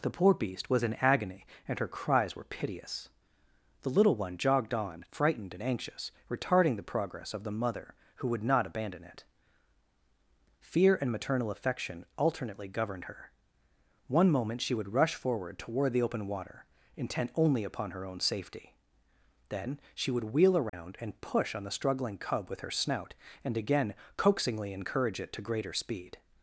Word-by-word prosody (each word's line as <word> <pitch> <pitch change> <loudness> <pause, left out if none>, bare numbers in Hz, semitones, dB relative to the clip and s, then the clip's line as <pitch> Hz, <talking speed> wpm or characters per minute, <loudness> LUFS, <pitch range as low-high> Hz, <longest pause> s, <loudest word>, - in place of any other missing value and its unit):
The - - 0
poor 195 +3 +6
beast 95 - -5
was 125 -2 +4
in 110 0 0
agony 105 -8 +3 0.2
and - - -3
her - - -1
cries - - +2
were - - -11
piteous. - - -6 0.7
The 135 - -2
little 210 +4 +7
one 90 -5 -5
jogged 135 -3 +3
on, 90 -6 -4
frightened 145 - 0
and - - -10
anxious, 125 -2 -3 0.2
retarding 180 -9 +4
the 100 - -8
progress - - -5
of 105 0 -6
the 105 - -4
mother 115 +1 -3 0.2
who 125 - -3
would 115 -3 -1
not 135 +3 +4
abandon 100 -6 -6
it. 85 - -18 1.4
Fear 190 +3 +6
and 125 -4 0
maternal 120 0 -1
affection 95 -7 -3
alternately 125 -11 -1
governed 95 -3 -3
her. - - -13 0.8
One 170 +7 +7
moment 120 -4 +1
she 125 - +1
would 105 -2 -4
rush 160 +6 +5
forward 110 -9 -3
toward 130 +2 0
the 125 -1 +3
open 115 -3 -2
water, 100 -2 -8 0.3
intent 125 - -2
only 150 -8 +4
upon 100 - -5
her 95 0 -7
own 95 -1 -9
safety; - - -2 0.7
then 140 +4 -5
she 135 - -1
would 115 -3 -2
wheel 185 +5 +7
around 95 - -3
and - - -8
push - - 0
on 100 - -6
the 100 - -8
struggling 125 -3 -1
cub - - -3
with - - -7
her - - -8
snout - - -1 0.3
and 115 - -3
again 115 -1 +2 0.2
coaxingly 115 - +2
encourage 100 +3 -1
it - - -7
to 105 - -7
greater 110 -2 -3
speed. 90 0 -4
115 Hz, 170 wpm, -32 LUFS, 100-135 Hz, 1.4 s, little